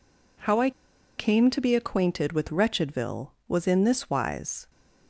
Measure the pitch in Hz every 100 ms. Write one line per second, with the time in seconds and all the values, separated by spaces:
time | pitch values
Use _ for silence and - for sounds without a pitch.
0 | _ _ _ _ - 214 262 - _ _
1 | _ - - 214 247 269 247 240 - 196
2 | 180 - 147 160 151 160 226 - 143 143
3 | 113 104 - _ _ 175 175 185 214 254
4 | - 139 110 71 - - - _ _ _